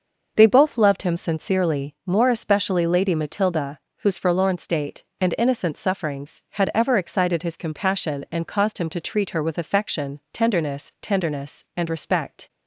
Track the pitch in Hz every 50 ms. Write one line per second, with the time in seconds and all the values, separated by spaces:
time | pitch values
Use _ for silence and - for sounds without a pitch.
0 | _ _ _ _ _ _ _ - 220 208 - 254 302 294 - - 214 202 196 -
1 | - 180 170 175 - - 160 156 - - 190 185 185 165 151 139 135 147 _ _
2 | _ 185 175 208 240 262 240 214 - - 202 202 - - 190 180 170 170 175 180
3 | 190 190 170 156 151 147 - - 196 185 170 160 143 139 147 _ _ _ _ _
4 | - 208 185 - - 180 175 185 190 190 185 175 - - 175 151 147 - - -
5 | _ _ _ _ 190 180 - - 233 254 247 - - 165 147 - - 190 190 -
6 | - 151 143 139 143 - - - _ _ - - 196 - - 214 233 262 254 208
7 | 175 - - 202 180 180 175 156 175 170 - - - 156 151 - - 190 196 -
8 | - 165 143 139 - _ - 170 165 - - 208 202 214 - - 190 160 - 175
9 | - - - 214 202 - - 165 147 160 156 - 160 - - 202 214 - - -
10 | 143 139 139 147 _ _ - - 226 233 202 175 156 147 139 143 - - _ _
11 | - - 208 190 175 156 151 139 139 143 - - - _ _ - 170 160 165 156
12 | - _ 190 170 143 - _ - - _ _ _ _